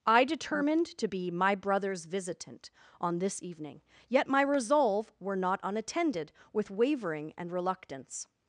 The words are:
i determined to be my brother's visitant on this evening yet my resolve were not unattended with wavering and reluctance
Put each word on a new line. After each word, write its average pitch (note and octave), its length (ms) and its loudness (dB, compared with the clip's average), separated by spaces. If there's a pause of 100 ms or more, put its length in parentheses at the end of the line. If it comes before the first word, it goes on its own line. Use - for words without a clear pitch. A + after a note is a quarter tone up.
i A#3 180 8
determined D4+ 600 0 (120)
to A3+ 100 -2
be F3+ 260 -4
my F#3 240 2
brother's G3 500 -2
visitant E3+ 680 -8 (300)
on E3+ 180 0
this F#3+ 240 -2
evening D#3 380 -12 (280)
yet C4 200 2
my C4+ 140 4
resolve C4 760 2
were G3 160 -4
not F#3+ 260 0
unattended G#3+ 720 -4 (200)
with G#3 160 -2
wavering G3 680 -2
and F3 160 -8
reluctance F3+ 760 -6 (220)